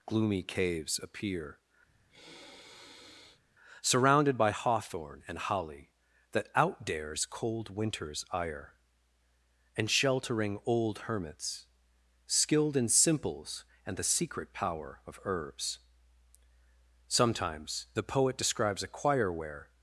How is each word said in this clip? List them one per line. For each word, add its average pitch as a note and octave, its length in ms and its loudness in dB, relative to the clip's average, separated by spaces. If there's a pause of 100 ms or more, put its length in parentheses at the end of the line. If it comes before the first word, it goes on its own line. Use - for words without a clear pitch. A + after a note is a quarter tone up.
Gloomy G#2+ 380 2
caves E2+ 580 0
appear, F#2 580 -6 (2250)
surrounded C3+ 560 6
by G#2+ 140 6
hawthorn E2 760 -2
and G#2 120 -8
holly D#2 540 -4 (400)
that - 220 0
"outdares E2+ 760 0
cold A2+ 420 -6
winter's G2 600 -4
ire," D#2+ 460 -4 (1000)
and A2 140 0
sheltering A2+ 760 0
old A2+ 340 2
hermits, - 680 -6 (640)
skilled D3+ 480 2
in A#2+ 120 4
simples G2+ 760 2 (220)
and G2 100 -4
the F2 80 -6
secret - 500 -2
power D#2+ 500 -4
of - 200 -14
herbs. E2 560 -4 (1300)
Sometimes F2 840 0
the G#2+ 100 0
poet C3 340 0
describes G#2 460 0
a F#2 40 -8
choir B2+ 440 0
where D#2 380 -8 (120)